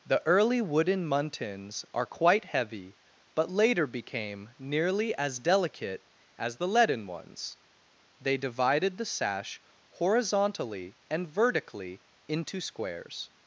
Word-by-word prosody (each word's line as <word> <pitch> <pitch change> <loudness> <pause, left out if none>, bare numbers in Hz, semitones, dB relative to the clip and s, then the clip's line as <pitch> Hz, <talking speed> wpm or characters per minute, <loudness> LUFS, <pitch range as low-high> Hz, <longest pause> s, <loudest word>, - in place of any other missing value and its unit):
The - - +3
early 215 +9 +5
wooden 175 0 +2
muntins 120 -9 -3
are 125 - 0
quite 175 - +4
heavy 105 -5 -3 0.4
but 160 - +1
later 210 -3 +4
became 110 -4 -7
nearly 175 +11 0
as 140 -3 -2
delicate 170 - 0 0.3
as 120 +1 -4
the 180 - -1
leaden 215 - +4
ones. 90 -2 -9 0.6
They 135 0 +2
divided 135 +8 +1
the 230 - -4
sash 100 - -3 0.3
horizontally 190 - 0
and 165 +3 -2
vertically 125 - 0 0.3
into 165 +5 -3
squares. 85 - -7
150 Hz, 115 wpm, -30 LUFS, 115-190 Hz, 0.6 s, early